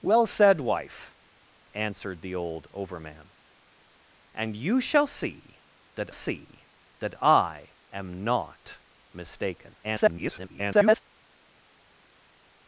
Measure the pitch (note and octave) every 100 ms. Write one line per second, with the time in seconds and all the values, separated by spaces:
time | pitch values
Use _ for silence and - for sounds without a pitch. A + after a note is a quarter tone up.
0 | F3 A3+ A3+ - G3+ F3 B2 E2+ C#2 -
1 | - _ _ _ _ _ _ G#2 G#2+ G2
2 | G2 F2 F#2 F2+ F2 D#2+ - G2+ F#2 F2
3 | D#2 D2+ D2+ _ _ _ _ _ _ _
4 | _ _ _ - A2 G#2+ C#3+ B3+ - D4
5 | D4 - B2 D2 - _ _ _ _ -
6 | G#2 - - E2+ C#2+ - _ _ _ _
7 | G#2+ - C#3+ C#3+ F2 D#2 D2+ _ _ G2
8 | F#2+ F2+ G#2+ A#2+ D#2 - - - _ _
9 | _ F2 E2+ - G2+ F2 - - G#2+ A2
10 | G#2+ E2+ F2 - F#2 - G2+ G#3 G#3 A3
11 | _ _ _ _ _ _ _ _ _ _
12 | _ _ _ _ _ _